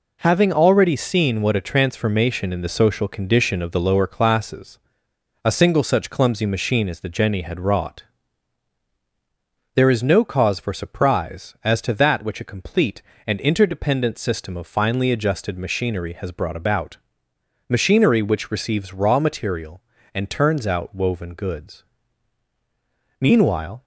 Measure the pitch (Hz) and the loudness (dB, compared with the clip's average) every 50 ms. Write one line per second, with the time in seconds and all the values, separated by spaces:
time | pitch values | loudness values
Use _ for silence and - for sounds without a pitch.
0 | _ _ _ _ - 170 175 175 208 190 165 151 165 185 196 202 196 175 151 - | _ _ _ _ 2 2 4 4 2 2 4 4 4 6 6 6 4 2 2 -2
1 | - - - 180 165 131 117 107 104 107 104 98 - - - 139 135 131 - - | -4 -2 0 2 2 2 0 2 0 2 0 0 -4 0 0 2 2 2 -2 -4
2 | - 110 104 107 117 127 - - - 92 92 90 87 87 - - 113 107 95 - | -2 0 2 2 2 0 0 -4 -6 -4 -4 -4 -4 -6 0 2 2 2 2 0
3 | 107 - - - 98 92 113 120 - - 101 90 87 87 - 90 87 92 95 98 | -6 -6 -4 -8 0 2 2 2 2 0 -2 -4 -4 -2 -2 0 2 2 2 2
4 | 95 - - - 117 113 113 113 110 - - 107 101 - - _ _ _ _ _ | 0 0 0 0 2 2 2 0 -2 -8 -14 -16 -16 -20 -20 _ _ _ _ _
5 | _ _ _ _ _ _ _ _ _ 113 - - 170 175 170 156 135 - - 113 | _ _ _ _ _ _ _ _ _ -2 2 4 2 4 4 2 0 2 -2 -2
6 | - - - - 131 123 113 101 110 101 95 90 - - 127 117 107 92 85 - | -2 -4 -2 0 0 0 0 -2 -2 -4 -2 -4 -2 -2 -2 -2 -2 -2 -6 -8
7 | - 90 82 - 107 110 104 95 82 - 87 85 90 98 101 92 73 - _ - | -10 -8 -2 0 0 0 0 -4 -6 -8 -10 -4 -2 0 0 0 -2 -6 _ -18
8 | _ _ _ _ _ _ _ _ _ _ _ _ _ _ _ _ _ _ _ _ | _ _ _ _ _ _ _ _ _ _ _ _ _ _ _ _ _ _ _ _
9 | _ _ _ _ _ _ _ _ _ _ _ _ _ _ _ 131 131 131 131 110 | _ _ _ _ _ _ _ _ _ _ _ _ _ _ _ 4 4 4 4 2
10 | 120 131 165 214 233 - - 139 120 104 98 - _ - 95 - - - - - | 2 4 4 4 4 2 2 2 2 2 2 -2 _ -8 -6 -6 -10 -12 -2 0
11 | 143 139 123 92 82 - - - - - _ _ _ 110 113 113 - - 110 104 | 2 2 2 0 -2 -6 -12 -16 -18 -20 _ _ _ 0 0 0 0 -4 0 2
12 | 139 151 135 113 107 107 98 - - - 101 95 - - - 190 156 101 - - | 2 2 2 0 -4 -8 -8 -8 -12 -12 -14 -14 -14 -4 -2 0 0 0 -4 -10
13 | _ _ _ _ _ - 107 95 - 139 165 - 214 175 170 - - 147 139 131 | _ _ _ _ _ -4 -4 0 0 0 2 2 2 2 0 -4 -2 -2 -2 0
14 | 123 117 110 - - 127 110 - - - 90 85 85 - _ 107 104 110 120 127 | -2 -2 -4 -4 -4 -4 -4 -4 -6 -10 -10 -10 -10 -6 _ 0 0 0 0 0
15 | 127 127 123 110 104 101 92 - - - 92 90 90 90 - - 123 120 110 92 | 0 0 0 0 0 -2 -2 -2 -6 -10 -8 -8 -8 -8 -6 -4 -4 -4 -4 -4
16 | 85 82 85 - - 90 - - 95 82 82 85 87 104 104 92 80 - - _ | -6 -6 -8 -8 -10 -10 -6 -6 -6 -6 -6 -4 -2 -2 -2 -2 -4 -8 -16 _
17 | _ _ _ _ _ _ _ _ _ _ _ _ _ _ 120 117 - - 202 226 | _ _ _ _ _ _ _ _ _ _ _ _ _ _ -2 0 2 2 4 4
18 | 220 160 120 113 104 101 107 101 - - 110 104 - - 110 104 98 92 95 92 | 6 4 4 2 2 0 -2 -2 -2 -8 -8 -8 -4 -4 -4 -4 -4 -8 -4 0
19 | 98 107 120 139 156 156 - - - 101 90 82 80 78 85 - _ _ _ _ | 2 2 2 2 2 -2 -4 -4 -6 -6 -6 -6 -8 -12 -16 -20 _ _ _ _
20 | _ _ _ 98 98 - - - 143 151 160 147 107 104 90 87 87 - - 92 | _ _ _ -6 -6 -6 -2 0 0 2 2 0 -2 -2 -2 -2 -4 -6 -4 -2
21 | 95 92 90 85 87 87 87 - 104 95 85 76 78 - - - _ _ _ _ | 0 0 0 -2 -8 -12 -10 -6 -6 -6 -6 -6 -10 -18 -20 -20 _ _ _ _
22 | _ _ _ _ _ _ _ _ _ _ _ _ _ _ _ _ _ _ _ _ | _ _ _ _ _ _ _ _ _ _ _ _ _ _ _ _ _ _ _ _
23 | _ _ _ _ 131 135 233 233 185 113 90 80 80 82 104 127 _ | _ _ _ _ 2 4 4 6 4 2 2 -2 -6 -8 -12 -14 _